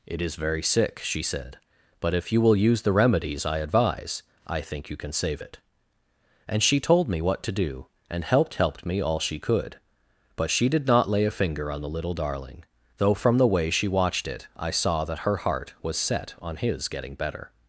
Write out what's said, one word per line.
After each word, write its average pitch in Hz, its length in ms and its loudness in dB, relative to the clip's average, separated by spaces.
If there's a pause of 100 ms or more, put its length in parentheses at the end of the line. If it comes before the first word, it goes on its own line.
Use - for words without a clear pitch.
"'It 85 160 -6
is 85 140 -4
very 78 280 -2
sick,' - 360 0
she - 240 -6
said, 67 340 -8 (420)
'but 85 140 0
if 87 180 -2
you 113 100 4
will 113 140 8
use 110 260 4
the 104 100 2
remedies 92 540 2
I 78 140 -2
advise, 92 640 -2 (240)
I 80 140 -2
think 76 280 -10
you - 80 -8
can 76 140 -8
save 76 320 -4
it.' - 180 -16 (880)
And 110 160 0
she 143 160 4
told 170 300 4
me 82 120 0
what 90 220 0
to 113 80 -2
do, 73 360 -2 (220)
and 85 140 -4
helped - 320 2
helped 82 300 0
me 92 160 0
all 80 180 0
she 76 200 -4
could; - 380 0 (580)
but 82 140 -2
she 123 200 2
did 143 180 0
not 120 220 4
lay 104 160 2
a 104 60 0
finger 76 400 -2
on 73 100 -4
the 73 80 -6
little 82 240 -4
darling, 71 500 -6 (340)
though 101 160 4
from 120 240 4
the 127 100 6
way 87 220 2
she - 180 0
watched 92 400 0
it 64 280 -8
I 82 160 -4
saw 82 340 0
that 80 140 -6
her 104 180 0
heart 69 440 -2
was 80 160 -4
set - 440 -4
on 85 140 -6
his 87 320 -2
getting 67 280 -8
better. - 360 -6 (160)